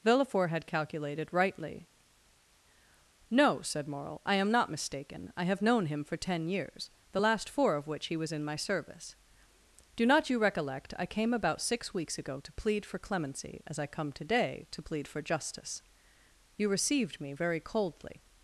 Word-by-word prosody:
Villefort 230 Hz, -6 st, +5 dB
had 165 Hz, -1 st, -2 dB
calculated 155 Hz, -2 st, -3 dB
rightly. 185 Hz, +2 st, 0 dB, 1.4 s
"No," 265 Hz, 0 st, +6 dB
said 150 Hz, -1 st, -3 dB
Morrel; 145 Hz, +1 st, -8 dB
"I 200 Hz, -, +4 dB
am 195 Hz, +2 st, +3 dB
not 235 Hz, -7 st, +5 dB
mistaken. 140 Hz, -2 st, -6 dB
I 180 Hz, -, -1 dB
have 195 Hz, +2 st, +1 dB
known 225 Hz, -2 st, +5 dB
him 150 Hz, -1 st, -3 dB
for 170 Hz, +3 st, -5 dB
ten 170 Hz, -1 st, -2 dB
years, 185 Hz, 0 st, -4 dB, 0.2 s
the 190 Hz, -, +1 dB
last 220 Hz, -2 st, +3 dB
four 275 Hz, -, +4 dB
of 145 Hz, +1 st, -5 dB
which 150 Hz, -1 st, -4 dB
he 165 Hz, -, -2 dB
was 160 Hz, 0 st, -3 dB
in 150 Hz, -1 st, -3 dB
my 150 Hz, 0 st, -4 dB
service. -, -, -4 dB, 0.8 s
Do 230 Hz, -, +3 dB
not 295 Hz, +2 st, +7 dB
you 245 Hz, -2 st, +2 dB
recollect, 165 Hz, -10 st, 0 dB
I 180 Hz, -, -1 dB
came 220 Hz, +5 st, 0 dB
about 170 Hz, -10 st, +1 dB
six 235 Hz, -2 st, 0 dB
weeks 165 Hz, -6 st, -3 dB
ago 135 Hz, -1 st, -7 dB
to 155 Hz, -, -15 dB
plead 210 Hz, -2 st, -1 dB
for 190 Hz, -, -7 dB
clemency, 160 Hz, -, -5 dB
as 155 Hz, -, -8 dB
I 150 Hz, -, -2 dB
come 145 Hz, 0 st, -6 dB
today 170 Hz, -3 st, 0 dB
to 175 Hz, -, -8 dB
plead 155 Hz, -3 st, -6 dB
for 150 Hz, -, -6 dB
justice. 160 Hz, -1 st, -4 dB, 0.7 s
You 210 Hz, 0 st, +1 dB
received 220 Hz, -, +2 dB
me 140 Hz, -2 st, -8 dB
very 170 Hz, +2 st, 0 dB
coldly. 190 Hz, -2 st, -4 dB
170 Hz, 180 wpm, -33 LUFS, 150-210 Hz, 1.4 s, not